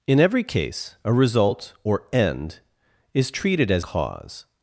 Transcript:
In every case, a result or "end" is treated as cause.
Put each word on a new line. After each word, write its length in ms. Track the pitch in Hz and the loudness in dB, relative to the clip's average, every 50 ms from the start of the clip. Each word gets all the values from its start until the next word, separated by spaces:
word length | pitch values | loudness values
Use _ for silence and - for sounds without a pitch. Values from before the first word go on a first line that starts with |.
| _ | _
In 120 | - 135 139 | 2 4 4
every 240 | 160 190 233 254 220 | 4 4 2 -2 -4
case, 520 | - - 101 73 60 - - - - - _ _ | -2 -4 -4 -4 -4 -8 -12 -16 -16 -20 _ _
a 80 | 107 | 0
result 600 | 117 127 135 120 113 117 101 104 127 - - - - _ _ | 2 4 2 4 4 2 2 2 0 -2 -10 -20 -20 _ _
or 240 | 107 104 - - _ - | -2 -2 -2 -4 _ 0
"end" 480 | 127 107 85 65 64 76 80 - - _ _ _ _ _ _ _ _ _ _ _ | 0 0 0 0 -4 -8 -10 -12 -16 _ _ _ _ _ _ _ _ _ _ _
is 180 | 135 131 - | -2 -2 -2
treated 380 | - - - 196 190 165 131 98 | -6 -4 -2 -2 0 0 2 0
as 160 | 95 87 | 0 -2
cause. 640 | 87 - - 87 71 53 50 50 - - - - - _ _ _ | -2 -4 -4 -4 -4 -4 -8 -12 -16 -18 -20 -20 -20 _ _ _